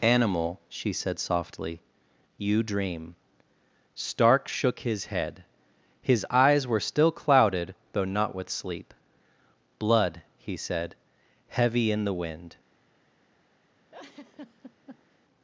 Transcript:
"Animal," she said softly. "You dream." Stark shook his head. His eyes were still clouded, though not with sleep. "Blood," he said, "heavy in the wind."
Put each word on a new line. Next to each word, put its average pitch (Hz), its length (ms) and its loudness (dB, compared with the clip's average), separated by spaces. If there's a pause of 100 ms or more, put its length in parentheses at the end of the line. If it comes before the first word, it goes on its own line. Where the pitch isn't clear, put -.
"Animal," 98 640 2
she - 260 -6
said 90 260 -4
softly. 85 600 -4 (560)
"You 104 280 0
dream." 92 540 -4 (760)
Stark - 540 2
shook - 320 -2
his 110 340 -4
head. 85 320 -4 (560)
His 113 300 2
eyes 135 340 4
were 117 140 0
still 156 320 2
clouded, 98 640 2 (160)
though 98 140 0
not 101 280 -2
with 92 160 -8
sleep. - 460 -8 (840)
"Blood," 104 460 2 (160)
he 95 180 -8
said, 85 380 -4 (540)
"heavy 117 420 0
in 104 140 0
the 98 120 -2
wind." 85 380 -8 (3000)